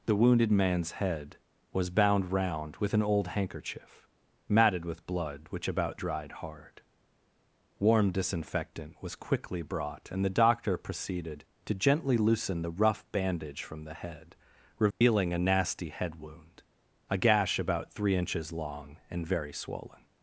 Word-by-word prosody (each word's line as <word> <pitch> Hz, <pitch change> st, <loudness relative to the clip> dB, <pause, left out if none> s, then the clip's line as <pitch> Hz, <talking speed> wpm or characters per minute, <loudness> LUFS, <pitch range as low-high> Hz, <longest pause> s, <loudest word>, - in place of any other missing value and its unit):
The 110 Hz, -, +4 dB
wounded 115 Hz, 0 st, +6 dB
man's 90 Hz, -4 st, +2 dB
head 80 Hz, -7 st, -4 dB, 0.4 s
was 90 Hz, -1 st, -1 dB
bound 100 Hz, -1 st, +3 dB
round 85 Hz, -6 st, -2 dB
with 105 Hz, +1 st, -1 dB
an 105 Hz, -, +4 dB
old 105 Hz, -2 st, +2 dB
handkerchief, 95 Hz, 0 st, -6 dB, 0.4 s
matted 105 Hz, -5 st, +5 dB
with 85 Hz, 0 st, -7 dB
blood 80 Hz, -5 st, -4 dB
which -, -, -4 dB
about -, -, -2 dB
dried -, -, -4 dB
hard. -, -, -12 dB, 1.0 s
Warm 105 Hz, -2 st, +5 dB
disinfectant 85 Hz, -3 st, -4 dB
was -, -, -6 dB
quickly 90 Hz, -2 st, -3 dB
brought 75 Hz, -, -6 dB
and 95 Hz, +1 st, -1 dB
the 95 Hz, -, +2 dB
doctor 115 Hz, -2 st, +4 dB
proceeded 80 Hz, -5 st, -6 dB, 0.2 s
to 105 Hz, -, -1 dB
gently 135 Hz, -, +3 dB
loosen 105 Hz, -6 st, +2 dB
the 85 Hz, -, -3 dB
rough 110 Hz, +5 st, +1 dB
bandage 85 Hz, -7 st, -2 dB
from 75 Hz, 0 st, -10 dB
the 80 Hz, 0 st, -10 dB
head, 85 Hz, 0 st, -12 dB, 0.4 s
revealing 105 Hz, -4 st, +4 dB
a -, -, -1 dB
nasty 95 Hz, -2 st, +1 dB
head 80 Hz, +1 st, -5 dB
wound, 80 Hz, +1 st, -17 dB, 0.5 s
a -, -, +1 dB
gash -, -, +4 dB
about -, -, -2 dB
three 100 Hz, -2 st, +1 dB
inches 85 Hz, -3 st, -2 dB
long 75 Hz, -2 st, -8 dB
and 85 Hz, -1 st, -4 dB
very 75 Hz, -3 st, -2 dB
swollen. -, -, -9 dB
90 Hz, 150 wpm, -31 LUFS, 80-105 Hz, 1.0 s, wounded